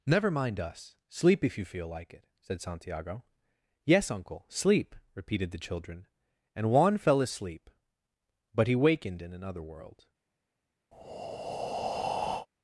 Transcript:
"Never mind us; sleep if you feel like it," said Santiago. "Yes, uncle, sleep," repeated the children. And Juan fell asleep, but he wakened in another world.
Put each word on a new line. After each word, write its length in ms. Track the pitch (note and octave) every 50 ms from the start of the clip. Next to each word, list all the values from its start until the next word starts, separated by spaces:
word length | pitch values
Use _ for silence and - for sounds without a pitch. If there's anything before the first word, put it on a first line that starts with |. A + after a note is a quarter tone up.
| _
"Never 260 | C3 D#3 G#3 G#3+ G3+
mind 280 | D#3+ C#3+ C3 B2 G#2 F2+
us; 380 | E2+ E2 - - - - _ _ _ _
sleep 340 | - - - F3 G3 - -
if 160 | B2+ - -
you 60 | F#2+
feel 220 | - - F#2 E2+
like 240 | E2 E2 E2 E2+ _
it," 140 | - D#2 _ _ _ _
said 180 | _ - G2 F2
Santiago. 640 | - F#2 E2+ E2 - F2+ D#2+ D#2+ D#2+ E2+ F#2 B2 - _ _ _ _ _ _ _ _ _ _ _ _
"Yes, 240 | C#3 E3 G3 G3 -
uncle, 360 | A#2 G2 E2 - D#2 E2 _ _
sleep," 460 | - - - F#3+ G#3 - - _ - - _ _ _
repeated 380 | G2 - - G#2+ F#2+ F#2 F2
the 80 | F2+ E2+
children. 480 | - - F2+ E2+ E2 - E2+ F2 F#2+ _ _ _ _ _ _ _ _ _ _
And 160 | G#2+ G#2+ A2
Juan 260 | A#2 C#3 E3 G3+ G#3
fell 240 | G#3 - D#3+ C#3 C3+
asleep, 480 | C3 A#2+ - - G#2 F2+ D#2+ C#2+ _ - _ _ _ _ _ _ _ _ _ _ _ _ _ _ _ _ -
but 140 | - A2
he 80 | A#2 B2+
wakened 460 | B2 C#3 D#3 E3 D#3 - G2+ F2+ F2
in 100 | E2+ F2
another 300 | F2+ F2 F#2+ F#2+ F#2 F2
world. 460 | D#2+ D#2 D#2+ D2+ - - - _ _ _ _ _ _ _ _ _ _ _ _ _ _ _ _ _ _ _ - - - - - - - - - - - - - - - - - - - - - - - - - - - - - - - _ _ _